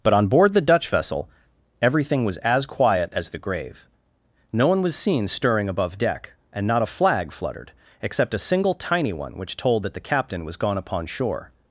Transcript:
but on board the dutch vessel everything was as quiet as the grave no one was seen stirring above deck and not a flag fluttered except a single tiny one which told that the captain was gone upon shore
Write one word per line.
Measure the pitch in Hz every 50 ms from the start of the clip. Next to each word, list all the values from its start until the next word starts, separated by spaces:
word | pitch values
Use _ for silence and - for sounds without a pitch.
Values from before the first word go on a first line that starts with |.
| _
but | 110 98
on | 104 104
board | 95 120 156 196 202 196
the | 208
dutch | 151 147 165 170 - -
vessel | - 85 76 - 78 73 - - _ _ _ _ _ _ _ _ _ _
everything | 117 123 139 156 143 - 151 135 120
was | 104 90
as | - - 117 123 135 139
quiet | - - - 131 113 101 92 87 - -
as | - - -
the | -
grave | 82 - 101 92 82 67 62 - - - _ _ _ _ _ _ _ _ _ _ _ _ _ -
no | 110 127
one | 160 190 190
was | 185 180 151
seen | - - 208 175 127 104
stirring | 95 - - - 127 113 107 104 98
above | 90 98 95 87 92
deck | 101 117 101 85 - - - _ _ _ _ -
and | 104 101
not | 104 113 120
a | 113
flag | - - - 180 190 151 98 87 73
fluttered | - - 90 71 - - 60 - _ _ _ _ _ _
except | - 104 - - 131 - 113
a | 101
single | - - 180 185 196 196 175
tiny | _ - - 175 175 156 113 87
one | 76 71 64 58
which | - 95 - -
told | - - 131 117 110 98
that | 98 -
the | 90
captain | - - 147 139 - _ 98 87 80
was | 78 87
gone | - - 104 101
upon | 98 90 - 98 87 85
shore | 80 - - 131 110 87 - - - _ _ _ _